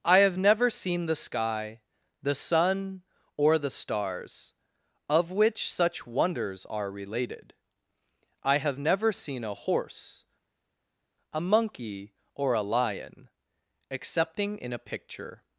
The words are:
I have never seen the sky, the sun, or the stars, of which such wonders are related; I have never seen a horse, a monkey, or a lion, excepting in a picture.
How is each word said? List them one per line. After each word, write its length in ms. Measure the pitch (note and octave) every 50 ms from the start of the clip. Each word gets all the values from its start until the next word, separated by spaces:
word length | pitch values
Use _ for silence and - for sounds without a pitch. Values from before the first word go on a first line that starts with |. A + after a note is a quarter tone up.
| _
I 160 | - F3+ G3
have 200 | G3+ G3 F3 F#3
never 320 | F#3+ G3+ G#3+ G#3 B3 A#3+
seen 380 | - - - F#3+ F3 F3 E3+ D#3+
the 80 | D#3+
sky, 640 | - - - - A#2 A2 A2+ A2 G#2+ G#2+ G#2+ A2 A2+ _ _ _ _ _ _ _ _
the 120 | - C#3 C#3+
sun, 680 | - - - F3 D#3+ E3+ F#3 F#3+ G3 G3 F#3+ F#3+ F#3 _ _ _ _ _ _ _
or 220 | - D3 D3+ D#3+
the 140 | D#3 C#3+ C3+
stars, 800 | - - - - A#2 G#2 G2+ F#2+ F#2 F#2 F#2+ G2+ - - - - _ _ _ _ _ _ _ _ _ _ _ -
of 220 | D3 E3 E3+ E3
which 400 | F#3 G3 G#3+ A3+ G#3+ - - -
such 340 | - - F3 F3 - - -
wonders 640 | A#2+ A#2 B2+ D#3+ F#3 E3+ B2+ A2 G2+ F#2+ F#2+ -
are 240 | - A2 G#2+ G#2 G2
related; 640 | G2 G2+ G2 G2 G#2+ B2 B2+ G#2 - - - - - _ _ _ _ _ _ _ _ _ _ _ _ _ _ _ _ _ -
I 160 | C3+ C#3 D3
have 200 | C#3+ D3+ C3 C3+
never 360 | C#3+ D3+ F#3 G3 G#3+ A3 G3+
seen 280 | - - - C3+ B2
a 120 | A#2 G#2+ G2+
horse, 720 | - - - F3+ C3+ - - - - - - - - _ _ _ _ _ _ _ _ _ _ _ _ _ _ _ _ _ _ _ _ _ _
a 80 | - D#3
monkey, 720 | E3+ F3+ G3+ A3+ A3+ G#3 - - A#2+ A2 G2+ G2 G2 G2 _ _ _ _ _
or 200 | - C#3 C3+ A#2+
a 80 | A2
lion, 680 | G2+ G2+ A2 A#2+ B2+ A2 G2+ F2+ C2 - - - A#2+ - _ _ _ _ _ _ _ _ _ _ _ _
excepting 680 | C3+ B2+ - - - E3+ E3 - _ - G3+ G3+ G#3
in 160 | - - B2 B2
a 60 | A#2+
picture. 680 | _ - A#2+ G#2+ _ - - - - D2+ - A2 _ _ _